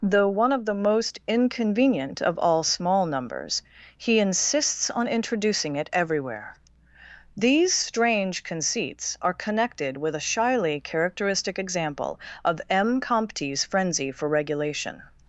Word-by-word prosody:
Though 200 0 +4
one 225 +6 +2
of 265 -5 0
the 215 - 0
most 210 +3 +1
inconvenient 235 - +1
of 175 0 0
all 160 -1 +3
small 185 +3 +2
numbers, 130 -7 -3 0.3
he 230 -2 +2
insists 210 +9 +3
on 235 0 -1
introducing 215 -9 -1
it 150 +2 -5
everywhere. 145 -11 -2 0.8
These 295 - +4
strange 215 -6 +1
conceits 175 +6 -3
are 180 +1 0
connected 210 - -2
with 155 +2 -3
a - - -5
shyly 225 - +1
characteristic 180 +5 -1
example 175 -6 -4 0.3
of 170 -1 +1
M. 230 +7 +2
Comte's 205 - -1
frenzy 170 -8 0
for 150 +3 -5
regulation. 150 -1 -2
190 Hz, 125 wpm, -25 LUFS, 155-225 Hz, 0.8 s, Though